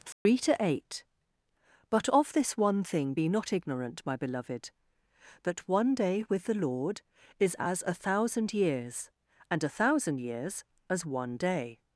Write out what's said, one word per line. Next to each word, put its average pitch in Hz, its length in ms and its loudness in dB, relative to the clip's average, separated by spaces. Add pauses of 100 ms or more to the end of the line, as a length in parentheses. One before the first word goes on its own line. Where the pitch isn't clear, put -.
Three - 340 2
to - 200 4
eight. - 440 -2 (840)
But 220 200 2
of 285 240 4
this - 240 0
one 202 260 2
thing 143 340 -2
be 160 160 2
not 214 240 0
ignorant, 127 520 -4
my 135 100 -2
beloved, 127 560 -6 (720)
that - 240 -4
one 226 280 4
day 208 340 0
with 190 160 -2
the 226 100 0
Lord 151 460 -2 (380)
is 190 200 4
as 175 260 -2
a 175 80 0
thousand 214 600 0
years, 139 580 -2 (400)
and 165 120 0
a 147 60 0
thousand 226 500 2
years 120 440 -6 (260)
as 180 160 -2
one 127 320 -4
day. 135 420 -2 (160)